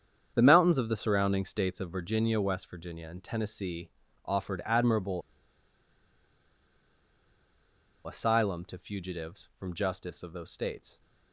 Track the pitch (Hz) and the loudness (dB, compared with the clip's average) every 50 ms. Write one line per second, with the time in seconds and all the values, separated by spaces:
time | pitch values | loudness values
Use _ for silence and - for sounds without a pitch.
0 | _ _ _ _ _ _ _ 123 117 135 156 180 175 180 160 135 117 110 113 - | _ _ _ _ _ _ _ 6 8 10 10 8 8 6 4 4 2 0 -2 -2
1 | - 113 101 101 98 98 95 95 95 - - - 95 92 - - 98 85 82 92 | 2 2 4 4 4 4 2 0 -2 -2 -2 0 0 0 -2 -4 -8 -4 -4 -6
2 | 87 90 110 110 113 113 113 110 98 98 95 90 - _ - 87 85 87 85 82 | -4 0 0 2 2 2 2 2 2 0 0 -2 -6 _ -12 -10 -8 -8 -8 -8
3 | 82 80 87 92 - - - 113 110 101 - - 101 90 85 85 85 - _ _ | -8 -10 -10 -12 -8 -6 -4 -4 -4 -4 -4 -4 -4 -4 -4 -6 -8 -12 _ _
4 | _ _ _ _ _ - 98 98 - - 98 87 - - 113 120 123 120 110 107 | _ _ _ _ _ -2 -2 -2 0 -2 -6 -6 -2 0 0 2 4 4 2 2
5 | 92 98 92 87 - _ _ _ _ _ _ _ _ _ _ _ _ _ _ _ | 0 -2 -6 -6 -8 _ _ _ _ _ _ _ _ _ _ _ _ _ _ _
6 | _ _ _ _ _ _ _ _ _ _ _ _ _ _ _ _ _ _ _ _ | _ _ _ _ _ _ _ _ _ _ _ _ _ _ _ _ _ _ _ _
7 | _ _ _ _ _ _ _ _ _ _ _ _ _ _ _ _ _ _ _ _ | _ _ _ _ _ _ _ _ _ _ _ _ _ _ _ _ _ _ _ _
8 | - 82 - - - 113 113 113 110 101 90 85 90 - - 90 - - 101 98 | -14 -12 -10 -2 0 2 4 4 4 2 0 -4 -8 -10 -12 -14 -10 -6 -6 -6
9 | 85 92 85 82 80 82 85 - - _ _ _ - 92 87 - 101 95 90 - | -4 -6 -6 -6 -8 -8 -8 -10 -12 _ _ _ -8 -8 -2 0 0 0 0 -2
10 | - 90 85 - - 85 85 90 82 - - - 117 95 67 - - - - - | -8 -10 -10 -8 -12 -10 -10 -10 -10 -10 -6 -6 -4 -6 -6 -8 -14 -18 -18 -18
11 | _ _ _ _ _ _ | _ _ _ _ _ _